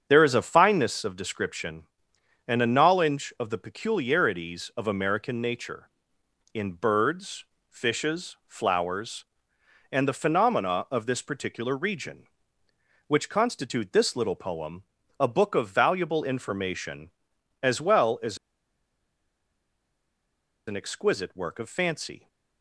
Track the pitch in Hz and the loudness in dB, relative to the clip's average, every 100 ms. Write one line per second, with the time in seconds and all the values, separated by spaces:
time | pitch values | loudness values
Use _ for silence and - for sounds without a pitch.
0 | _ 147 151 123 - 165 196 196 110 - | _ 8 8 4 4 6 6 4 0 -2
1 | 107 92 92 - 98 - 85 80 - _ | -6 -8 -10 -6 -6 -6 -10 -10 -18 _
2 | _ _ _ _ - 120 117 127 165 190 | _ _ _ _ -4 0 4 6 6 6
3 | 156 143 - - 110 107 110 - 220 214 | 2 -2 -8 -10 -6 -6 -8 -8 -4 -2
4 | 123 165 143 87 85 87 - - 107 98 | 0 2 2 0 -8 -10 -10 -6 -4 0
5 | 98 107 - 120 120 120 - 78 _ _ | 0 -2 -4 -4 -4 -6 -10 -14 _ _
6 | _ _ _ _ _ 113 101 85 117 104 | _ _ _ _ _ -8 -6 -2 2 2
7 | 120 180 196 - - _ _ - 120 113 | 2 -2 -12 -16 -18 _ _ -4 -4 -2
8 | 151 165 180 - _ - 110 90 87 92 | -4 -4 -10 -18 _ -2 0 2 0 -6
9 | 117 - _ _ _ _ _ _ _ 135 | -8 -16 _ _ _ _ _ _ _ -2
10 | 139 131 160 165 233 160 95 90 - 123 | -2 -2 0 2 2 2 0 -2 -2 -4
11 | 113 123 - 143 - - 117 135 190 175 | -2 -6 -6 -8 -8 -6 -6 -4 -6 -6
12 | - 71 _ _ _ _ _ _ _ _ | -12 -14 _ _ _ _ _ _ _ _
13 | _ 147 - 202 240 - 131 123 101 208 | _ 0 0 0 0 -2 -6 -4 2 2
14 | 233 123 107 87 95 82 76 87 _ _ | 2 0 -2 -2 -6 -8 -8 -12 _ _
15 | _ _ 131 131 202 160 107 120 131 185 | _ _ 0 2 2 2 0 4 4 2
16 | 160 160 135 127 - 98 95 90 - 71 | -2 -2 -2 -4 -4 -4 -4 -4 -8 -12
17 | 78 _ _ _ _ _ 131 120 156 190 | -16 _ _ _ _ _ -2 0 2 4
18 | 117 120 117 98 _ _ _ _ _ _ | 4 0 -6 -8 _ _ _ _ _ _
19 | _ _ _ _ _ _ _ _ _ _ | _ _ _ _ _ _ _ _ _ _
20 | _ _ _ _ _ _ - 101 - - | _ _ _ _ _ _ -10 -10 -8 -2
21 | 202 139 90 92 85 - 113 - 180 151 | 0 0 -4 -6 -8 -8 -8 -2 -2 -4
22 | - 127 _ _ _ _ | -10 -14 _ _ _ _